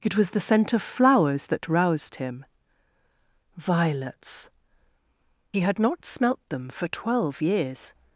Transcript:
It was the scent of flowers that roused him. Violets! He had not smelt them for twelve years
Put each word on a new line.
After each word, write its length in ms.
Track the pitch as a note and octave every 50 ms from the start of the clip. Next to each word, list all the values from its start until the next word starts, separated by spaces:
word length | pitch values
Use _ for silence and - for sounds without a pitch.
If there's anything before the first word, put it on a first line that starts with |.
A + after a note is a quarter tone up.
| -
It 140 | G#3+ -
was 140 | G#3+ G3+ -
the 80 | - G#3
scent 340 | - - A3 G#3+ G#3+ - -
of 80 | G#3+
flowers 640 | - - - - B3+ C4 C#4 A3+ D#3+ C#3+ C#3 C#3 -
that 200 | - - - -
roused 480 | - D#3+ E3+ F3+ F3 E3 D3+ - - -
him. 300 | - C3+ B2+ B2 B2+ D3 _ _ _ _ _ _ _ _ _ _ _ _ _ _ _ _ _ _ _ _ _ _
Violets! 920 | F3 - - F3 E3+ E3+ E3 D3 C3+ C3 C3 - _ - - - - - - _ _ _ _ _ _ _ _ _ _ _ _ _ _ _ _ _ _ _ _
He 80 | - G3
had 180 | F3 F#3+ F#3+ -
not 260 | G#3+ B3 F4 _ -
smelt 360 | - - - B3 A#3+ B3+ _ _ _
them 220 | - B2+ B2+ C3
for 180 | - - F3 E3
twelve 540 | - - - A3 B3 B3 G3 C#3+ C#3 -
years 500 | D#3 E3+ G3+ G3+ C#3+ C3 C3 - - - _ _ _ _ _